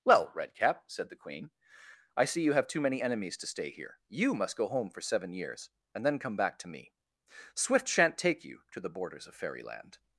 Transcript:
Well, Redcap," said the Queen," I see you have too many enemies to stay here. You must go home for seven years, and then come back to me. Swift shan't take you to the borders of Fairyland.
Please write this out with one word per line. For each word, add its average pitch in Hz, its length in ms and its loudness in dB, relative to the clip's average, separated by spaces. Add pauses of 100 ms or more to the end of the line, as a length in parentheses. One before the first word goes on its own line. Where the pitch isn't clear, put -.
Well, 202 320 8
Redcap," 117 520 0
said - 220 -6
the 90 60 -16
Queen," - 360 -12 (640)
I 131 80 6
see - 160 -4
you 151 120 4
have 139 140 4
too 156 140 -4
many 131 200 0
enemies 110 380 -2
to - 80 -12
stay 78 240 -6
here. - 380 -14
You 208 260 0
must 98 240 -2
go 107 100 0
home 117 220 -2
for - 120 -12
seven 92 320 -2
years, 80 360 -8 (240)
and 110 120 -6
then 147 140 2
come 113 160 -6
back 98 240 0
to - 80 -14
me. 76 260 -14 (600)
Swift - 340 2
shan't 165 300 4
take 175 260 0
you - 280 -16
to - 80 -12
the 90 100 -6
borders 85 380 -8
of - 80 -20
Fairyland. 60 640 -10 (180)